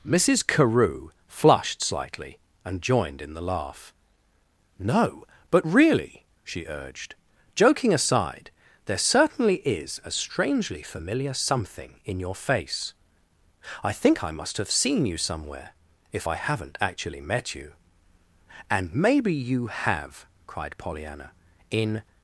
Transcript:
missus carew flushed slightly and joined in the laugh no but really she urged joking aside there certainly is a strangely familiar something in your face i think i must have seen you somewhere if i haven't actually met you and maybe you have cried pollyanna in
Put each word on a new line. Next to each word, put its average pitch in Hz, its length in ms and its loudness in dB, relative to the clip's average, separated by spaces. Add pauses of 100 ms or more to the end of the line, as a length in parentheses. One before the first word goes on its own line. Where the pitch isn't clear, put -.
missus 180 380 2
carew 113 680 4 (180)
flushed - 560 4
slightly 69 560 -6 (260)
and 92 160 -6
joined 87 400 0
in 76 120 -12
the 80 80 -10
laugh 87 520 -6 (880)
no 139 460 0 (260)
but 170 160 4
really 208 580 4 (220)
she - 220 -8
urged 71 480 -10 (400)
joking 233 400 6
aside - 560 0 (340)
there 95 140 -2
certainly 240 680 4
is 82 400 -2
a 85 60 -12
strangely 208 720 -2
familiar 123 500 -6
something - 720 -4
in 92 140 -4
your 92 160 -6
face - 580 -2 (920)
i 104 100 -2
think - 300 4
i 78 100 -4
must 76 260 -8
have 101 120 -6
seen 151 360 2
you 85 100 -2
somewhere 73 540 -6 (420)
if 92 160 -4
i 82 80 0
haven't 85 460 -6
actually 85 400 -6
met 101 340 -4
you 73 180 -14 (960)
and 95 240 0
maybe 220 400 2
you 123 360 -2
have 76 580 -4 (180)
cried - 320 -10
pollyanna 76 540 -10 (400)
in 107 340 0 (200)